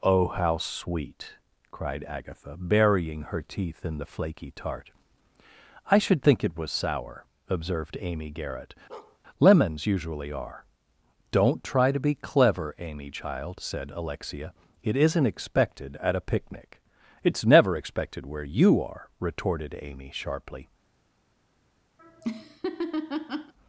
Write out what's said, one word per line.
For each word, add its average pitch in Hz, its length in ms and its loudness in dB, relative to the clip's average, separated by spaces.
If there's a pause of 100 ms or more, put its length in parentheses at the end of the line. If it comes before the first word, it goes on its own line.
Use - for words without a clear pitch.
"Oh, 95 260 4
how 82 280 0
sweet!" - 760 -8 (340)
cried 71 360 -8
Agatha, 73 520 -12
burying 92 640 2
her 78 220 -6
teeth - 420 -6
in 80 140 -4
the 73 80 -8
flaky 80 420 -8
tart. 65 400 -10 (1000)
"I 208 80 8
should 175 240 2
think 135 200 6
it 82 140 -2
was 80 140 -6
sour," 64 560 -6 (200)
observed 82 540 -4
Amy 80 300 -6
Garrett; 69 420 -10 (680)
"lemons 123 480 6
usually 80 440 -2
are." 64 320 -10 (680)
"Don't 113 320 4
try 131 260 2
to 139 80 -2
be 147 160 0
clever, 95 640 2
Amy 73 320 -8
child," 71 500 -8
said 71 300 -6
Alexia, 76 640 -8 (300)
"it 107 120 0
isn't 156 300 4
expected 73 720 -2
at 92 180 2
a 90 40 0
picnic." - 640 -6 (400)
"It's - 240 0
never 113 280 8
expected - 520 -6
where 73 180 -8
you 113 380 4
are," - 260 -12 (100)
retorted 82 640 -4
Amy 69 300 -12
sharply. 69 580 -10 (3000)